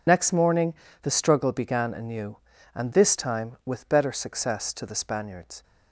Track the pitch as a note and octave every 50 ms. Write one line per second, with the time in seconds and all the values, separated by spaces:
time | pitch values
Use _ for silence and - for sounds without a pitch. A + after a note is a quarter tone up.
0 | _ E3+ F3 F3 - - F#3+ E3+ E3 E3+ E3+ E3+ E3 E3 D#3+ _ - - - _
1 | - C#3+ - - - - D3+ C3 C#3 C3 A#2 - A#2+ - B2+ A#2+ A#2+ A#2 - -
2 | A2+ A#2 A#2 A2 G#2 G2+ - _ _ _ _ _ - - _ - A#2+ B2 A#2 F#3
3 | G#3 G3 - - - C3+ A#2 A2+ A2+ A2+ B2 _ _ B2+ B2+ - - _ D3+ D3
4 | C#3 C3+ - - - A#2 - - - B2+ A2 G2+ - - - - - G2+ G#2+ -
5 | - - A2+ G#2+ G#2+ G#2 F#2 F2+ E2+ _ - - _ _ _ _ _ _